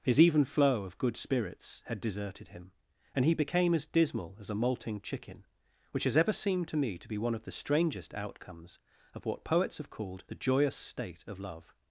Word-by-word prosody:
His 125 +2 +3
even 155 -3 +9
flow 140 -6 +3
of 90 -1 -11
good 120 -3 0
spirits 125 -3 -3
had - - -5
deserted 100 -2 -5
him, 90 +2 -15 0.4
and 130 - +3
he 160 +5 +6
became 175 +3 +3
as 160 -2 +1
dismal 150 - +1
as 105 - -12
a 105 - -2
moulting 115 -1 -1
chicken, 100 - -9 0.5
which - - -1
has - - +3
ever 170 +7 +6
seemed 185 -5 0
to 155 - -2
me 125 -11 0
to - - -15
be 105 - -4
one 115 +2 0
of 110 - -8
the - - -9
strangest 155 +2 0
outcomes 90 -4 -10 0.3
of - - -12
what - - -3
poets - - +1
have - - -9
called 95 -3 -8
the - - -9
joyous 135 +1 +3
state 85 -2 -5
of 100 -2 -9
love. 85 -5 -10
120 Hz, 205 wpm, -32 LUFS, 100-150 Hz, 0.5 s, even